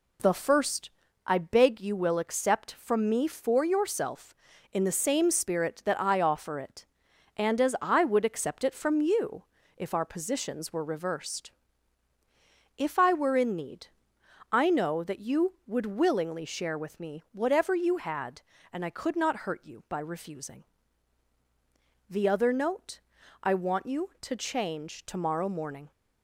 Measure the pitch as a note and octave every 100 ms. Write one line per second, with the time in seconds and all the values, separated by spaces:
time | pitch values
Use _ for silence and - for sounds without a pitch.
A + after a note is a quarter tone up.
0 | _ _ G3 F3 - C#4+ C4 - - _
1 | _ _ - F#3 E3 A3+ C4 A3 G3 G3+
2 | F3 E3+ E3+ - G3+ G3+ - - - A3+
3 | G#3+ A3+ D4+ - - A#3+ D#4+ F#4+ G#4 -
4 | C3+ B2+ - _ _ - _ G3 F#3+ F3+
5 | - D4 F4 - - E3+ E3 - - -
6 | G3 F#3+ E3 D3+ - D3 C3+ - _ _
7 | _ _ _ - G#3+ A3+ B3+ A#3+ E3 C4
8 | D#4+ G#3 A3 - D3 - C4 - D4+ D4+
9 | D4+ A4 - - _ _ _ _ E3+ E3+
10 | D#3+ F3 E3 C#4 - C#3 D#3+ E3 D3+ D#3
11 | F3+ D#3 - - - _ _ _ _ _
12 | _ _ _ _ _ _ _ - D4 -
13 | F4+ E4+ C#4 C4 B3 F3 C3 - - _
14 | _ _ _ - - A3+ E4 D#4+ E3 D#3+
15 | F3 G3 G#3 D4 F#4 _ - A#3+ G#3+ G3
16 | F4+ A3+ E3 E3 D#3+ - E3+ D#3 D3+ -
17 | E3 D3+ _ G3 A#3+ D4 E4+ F4+ F4 F4+
18 | E3+ D3+ B2 C#3 _ _ - F3+ F3 -
19 | D#4+ E4 D#4+ B3+ - E3 D3+ A#2 _ D3+
20 | D3+ E3+ - C#3+ - B2+ _ _ _ _
21 | _ _ _ _ _ _ _ _ _ _
22 | _ F#3+ G3 G3 A#3+ B3+ D4+ F#4+ - -
23 | _ _ - - F#3+ F#3+ F3+ F#3 A#3+ C#4
24 | F#4+ _ - A#3+ - B3+ F#3+ D#3 D#3 -
25 | - F#3 E3 D#3 G3 F3 D3+ C#3 D3 _
26 | _ _